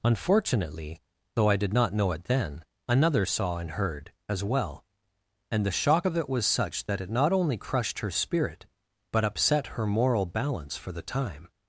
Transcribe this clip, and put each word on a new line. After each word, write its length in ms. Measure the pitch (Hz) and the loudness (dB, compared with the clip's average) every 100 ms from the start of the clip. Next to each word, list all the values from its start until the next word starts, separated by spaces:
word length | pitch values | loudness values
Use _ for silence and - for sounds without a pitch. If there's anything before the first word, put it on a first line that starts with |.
Unfortunately, 960 | 120 113 - 214 - 113 80 80 78 80 _ _ _ | 2 2 4 2 4 0 -2 -4 -8 -10 _ _ _
though 140 | - 104 | 0 2
I 80 | 101 | 4
did 160 | 98 | 2
not 200 | 113 113 | 2 2
know 180 | 104 98 | 2 2
it 120 | 78 | 0
then, 400 | - 131 82 73 - _ - | 0 0 0 -6 -14 _ 0
another 380 | 123 160 143 95 | 2 4 2 0
saw 320 | - 95 87 | 0 -2 -2
and 140 | 85 | -4
heard, 400 | 95 98 73 71 _ - | -2 -2 -4 -12 _ -6
as 140 | 98 | -4
well, 420 | 101 113 87 69 _ _ _ _ _ _ _ | -2 -2 -2 -8 _ _ _ _ _ _ _
and 140 | 110 98 | 0 0
the 60 | |
shock 360 | - 147 165 | 2 2 4
of 120 | 180 165 | 2 -2
it 120 | - | 0
was 160 | 127 | 0
such 400 | - - 95 - | 0 0 -2 -4
that 160 | - 98 | -4 -4
it 100 | 92 | -2
not 220 | 113 151 | 2 2
only 240 | 190 170 117 | 2 2 0
crushed 440 | - 127 113 - | 0 -2 -2 -4
her 100 | 104 | -4
spirit 560 | - - 170 127 - - _ _ _ _ | -4 -2 0 -2 -4 -20 _ _ _ _
but 140 | 113 | 0
upset 500 | 107 - - 151 - | 0 0 0 0 0
her 120 | - 107 | -2 0
moral 380 | 104 127 113 | 2 2 2
balance 500 | 92 110 143 104 73 | 0 -2 -2 -4 -6
for 160 | - - | -10 -8
the 120 | 85 | -8
time. 460 | - 135 120 78 82 _ | -4 -4 -4 -6 -16 _